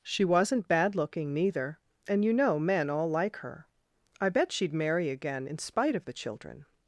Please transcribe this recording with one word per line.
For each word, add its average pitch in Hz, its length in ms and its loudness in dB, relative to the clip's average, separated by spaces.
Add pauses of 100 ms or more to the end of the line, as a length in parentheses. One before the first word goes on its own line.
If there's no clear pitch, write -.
She - 220 0
wasn't 185 420 2
bad 180 280 2
looking, 151 380 -2
neither, 156 460 -2 (280)
and 202 180 2
you 220 80 2
know 233 260 2
men 160 300 2
all 156 200 0
like 165 280 -2
her. - 300 -12 (520)
I 196 100 2
bet 277 220 2
she'd 165 220 -2
marry 160 360 2
again, 135 380 -4
in 143 140 -8
spite 269 360 0
of 180 100 -4
the 123 80 -10
children. 107 520 -10 (220)